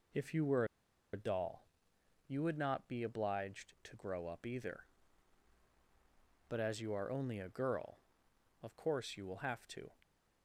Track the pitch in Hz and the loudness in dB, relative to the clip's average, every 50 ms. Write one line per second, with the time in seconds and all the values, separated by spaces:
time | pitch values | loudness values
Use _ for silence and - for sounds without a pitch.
0 | _ _ - 147 139 - - 160 151 139 139 127 117 107 _ _ _ _ _ _ | _ _ -2 -2 -2 0 2 2 4 6 6 4 4 2 _ _ _ _ _ _
1 | _ _ - 104 - 113 98 92 87 82 - - - _ _ _ _ _ _ _ | _ _ -8 -2 0 2 2 2 2 0 -2 -8 -18 _ _ _ _ _ _ _
2 | _ _ _ _ _ - 131 139 151 165 160 147 143 139 135 - - - 123 120 | _ _ _ _ _ -4 0 2 2 2 2 2 2 2 2 0 -2 -4 -2 0
3 | 117 110 - 110 107 101 101 101 98 98 98 - - - - _ _ - - 113 | 0 0 2 2 2 4 4 2 0 -2 -6 -10 -14 -16 -20 _ _ -16 -16 -8
4 | - 101 95 87 85 85 85 - - 120 123 127 110 92 - - - _ _ - | -4 -2 -2 -2 -2 -4 -6 -6 -4 -4 -4 -2 -4 -4 -6 -6 -14 _ _ -20
5 | - _ _ _ _ _ - _ _ - - _ - _ _ _ _ _ _ - | -20 _ _ _ _ _ -20 _ _ -20 -20 _ -20 _ _ _ _ _ _ -20
6 | _ _ _ - - _ - _ _ - 120 113 110 110 110 113 113 110 104 101 | _ _ _ -20 -20 _ -20 _ _ -4 0 2 2 2 2 0 0 0 0 0
7 | 98 - 127 139 139 127 113 101 92 92 - - 131 131 113 85 - - - - | 0 0 0 0 0 0 -2 -2 -4 -6 -2 0 2 2 2 2 -2 -6 -12 -18
8 | _ _ _ _ _ _ _ _ _ _ _ _ - 113 - - - 160 151 131 | _ _ _ _ _ _ _ _ _ _ _ _ -12 -12 -12 -2 0 2 2 2
9 | 113 - - 104 98 92 92 95 143 135 120 - - - - - - - - _ | 0 -4 -8 -6 -6 -6 -6 -4 -2 -4 -4 -4 -8 -12 -12 -12 -12 -12 -16 _
10 | - _ _ _ _ _ _ _ | -20 _ _ _ _ _ _ _